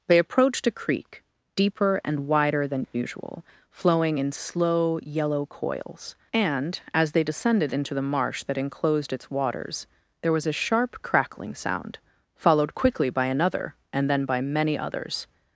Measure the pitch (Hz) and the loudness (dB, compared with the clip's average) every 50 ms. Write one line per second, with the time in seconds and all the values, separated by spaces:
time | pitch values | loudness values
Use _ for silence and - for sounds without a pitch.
0 | _ - 175 170 175 _ - - 254 269 247 - - - - - - - 135 - | _ 6 4 4 4 _ 2 4 4 4 2 0 -2 -2 -2 -2 -2 -2 -2 -2
1 | - _ - - _ _ _ _ _ _ _ - 196 202 _ - 202 196 196 - | -4 _ -20 -20 _ _ _ _ _ _ _ 2 2 2 _ 2 2 2 2 0
2 | - - 151 143 139 143 151 151 147 147 147 147 143 139 139 131 - - - 120 | 0 -2 -2 -2 0 2 2 4 4 4 2 0 0 0 -2 -4 -4 -2 -4 -4
3 | - - - - 50 50 - - - _ - - _ _ _ - - 185 165 165 | -4 -4 -8 -10 -10 -10 -12 -12 -16 _ -20 -20 _ _ _ 0 2 4 4 4
4 | 165 160 156 139 139 139 139 - - - - 175 170 170 170 170 165 165 165 165 | 2 2 2 0 -2 -2 -4 -6 -12 -6 -2 0 2 2 2 2 2 0 0 -4
5 | - 151 147 156 151 151 147 143 143 - - - - 139 - - - - - - | -6 -6 -4 -2 0 0 0 -2 -2 -4 -6 -6 -6 -4 -4 -6 -8 -10 -14 -14
6 | - - - _ _ _ - 226 214 165 143 131 135 160 - - - - - 160 | -16 -18 -18 _ _ _ 0 0 2 2 0 0 -2 -2 -4 -8 -10 -2 2 2
7 | 160 151 - 165 156 156 143 - - 233 233 208 160 135 - 143 139 - 143 135 | 2 4 2 2 2 2 -4 -2 0 2 2 2 2 2 0 -2 -2 -2 -2 -2
8 | 135 139 143 139 123 120 120 - - - 135 135 135 139 - - - 156 151 151 | -2 0 0 0 0 0 -2 -6 -6 -4 -4 -2 -2 -4 -4 -2 0 2 2 0
9 | 139 - 131 123 - - 139 139 139 127 - - - - - - - _ _ _ | 0 -4 -6 -8 -6 -6 -4 -2 -2 -2 -2 -4 -8 -8 -8 -10 -12 _ _ _
10 | _ _ _ _ - 165 160 160 143 156 151 - - - 226 226 247 247 - - | _ _ _ _ -2 0 0 2 0 -2 -4 -2 -2 0 0 0 0 -2 -6 -14
11 | - - - 147 131 - - - 92 - 131 - - - 92 87 - - - - | -6 2 2 2 2 2 -8 -10 -10 -10 -10 -6 -4 -4 -4 -4 -4 -10 -14 -16
12 | _ _ _ _ _ _ _ _ - 175 156 151 147 147 - - - 254 - - | _ _ _ _ _ _ _ _ 4 4 6 6 2 0 -2 0 0 0 2 2
13 | 147 127 - 131 127 131 131 135 165 185 - - - - - _ _ _ - 139 | -2 0 2 0 0 2 2 2 2 2 0 -2 -6 -6 -10 _ _ _ -2 0
14 | 139 139 143 139 139 135 131 127 131 139 147 156 156 156 151 - 147 - - - | 2 2 2 0 2 0 0 0 0 0 0 0 0 0 0 -2 -4 -4 -6 -6
15 | - - - - - _ _ _ _ _ _ | -6 -6 -8 -8 -8 _ _ _ _ _ _